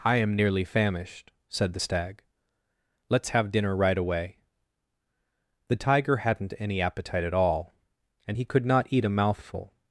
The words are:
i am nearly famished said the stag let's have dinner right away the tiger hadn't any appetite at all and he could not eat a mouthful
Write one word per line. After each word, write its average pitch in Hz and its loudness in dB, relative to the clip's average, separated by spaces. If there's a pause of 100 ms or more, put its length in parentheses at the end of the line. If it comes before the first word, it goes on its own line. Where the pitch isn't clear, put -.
i 117 2
am 107 0
nearly 98 2
famished 95 -2 (180)
said 92 -2
the 95 -8
stag 92 -6 (840)
let's 127 0
have 110 0
dinner 101 0
right 95 2
away 87 -4 (1300)
the 120 0
tiger 139 2
hadn't 107 -2
any 101 -2
appetite 90 -2
at 85 -4
all 85 0 (560)
and 107 -4
he 123 -4
could 123 0
not 131 2
eat 123 2
a 104 0
mouthful 101 -2 (180)